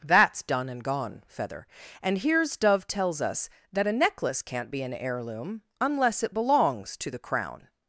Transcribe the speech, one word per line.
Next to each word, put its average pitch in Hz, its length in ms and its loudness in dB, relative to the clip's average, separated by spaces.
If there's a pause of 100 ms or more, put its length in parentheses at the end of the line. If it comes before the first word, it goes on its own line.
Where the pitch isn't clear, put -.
"That's 175 400 6
done 131 260 -2
and 123 140 -8
gone, 131 440 -4
feather." 82 400 -8 (340)
"And 190 180 0
here's 311 360 2
Dove 202 320 4
tells 180 340 -2
us 107 280 -2 (240)
that 202 140 0
a 208 40 0
necklace 220 500 0
can't 120 300 -6
be 139 120 -4
an 127 100 -6
heirloom, 123 720 -6 (160)
unless 269 440 2
it 208 120 -4
belongs 202 640 2
to - 120 -6
the - 100 -8
Crown." 92 500 -6 (180)